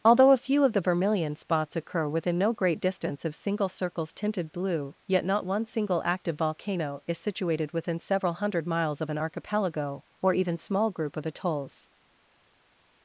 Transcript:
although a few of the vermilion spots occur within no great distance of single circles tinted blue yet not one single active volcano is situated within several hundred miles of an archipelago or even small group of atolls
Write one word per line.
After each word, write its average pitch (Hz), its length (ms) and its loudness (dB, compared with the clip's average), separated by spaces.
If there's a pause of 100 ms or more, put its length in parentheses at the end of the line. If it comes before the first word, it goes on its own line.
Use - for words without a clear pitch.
although 240 280 8
a 269 60 8
few 285 260 2
of 247 100 4
the 196 80 2
vermilion 175 540 2
spots 156 400 -2
occur 160 320 -2
within 165 280 0
no 196 180 2
great 180 260 0
distance - 440 -2
of 151 120 -2
single 202 340 -2
circles 170 440 -4
tinted 202 380 -4
blue 170 440 -4 (100)
yet 190 180 2
not 196 220 0
one 196 220 -2
single 196 360 0
active 170 360 -2
volcano 156 680 -4
is 170 140 -4
situated 160 520 -2
within 165 280 -2
several 190 340 0
hundred 180 320 -2
miles 165 340 0
of 151 120 -4
an 151 80 -2
archipelago 156 880 -4 (160)
or 185 100 4
even 175 240 0
small 196 340 0
group 156 280 -4
of 151 80 -8
atolls 151 640 -6 (1160)